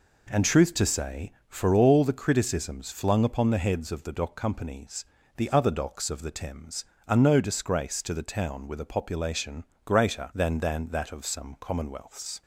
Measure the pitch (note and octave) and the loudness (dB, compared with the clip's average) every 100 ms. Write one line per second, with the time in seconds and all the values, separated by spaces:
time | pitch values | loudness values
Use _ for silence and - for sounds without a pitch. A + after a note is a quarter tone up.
0 | _ _ - G#2 G2 D3+ E3+ - G2 - | _ _ -2 2 6 6 6 4 0 0
1 | C#2 C2+ F2+ _ _ - F#2+ G2 B2+ D3 | -4 -6 -10 _ _ -2 4 6 8 6
2 | C#3 C3+ - B2+ A2+ - - C2+ - - | 4 0 0 2 2 -4 -6 -10 -12 -4
3 | G2 G#2+ A#2 - A#2 A2 G2 F2 D#2+ D#2+ | 2 4 2 2 0 2 0 -2 -4 -8
4 | - D#2 E2+ - A2 - E2+ C2+ C#2+ - | -8 -4 -6 -2 -4 -4 -8 -10 -12 -14
5 | - _ _ - A2+ C#3+ B2 D#2+ C2+ - | -14 _ _ -6 2 2 2 0 -6 -6
6 | - D2 D#2+ - C#2+ C2+ D#2+ - - _ | -8 -6 -8 -8 -10 -10 -12 -12 -14 _
7 | - A2 C#3 D3 G#2 - - F2 C#2 - | 2 6 8 6 4 -6 -2 -2 -2 -6
8 | - D#2+ D#2 - E2+ C2+ C#2 D2+ D2+ G2+ | -4 -6 -4 -4 -4 -6 -10 -10 -4 -6
9 | - E2+ E2 E2 - C#2+ - _ - G2+ | -4 -4 -2 -4 -6 -12 -14 _ 2 4
10 | A2+ - C2 F#2 E2+ D#2+ E2 D#2 D#2+ E2 | 4 -2 -10 0 0 2 0 -2 -4 -6
11 | D2+ D2+ - - C2+ C2+ - F2 D2 C2+ | -6 -10 -8 -8 -10 -14 -4 -4 -4 -8
12 | - - - - | -14 -14 -12 -12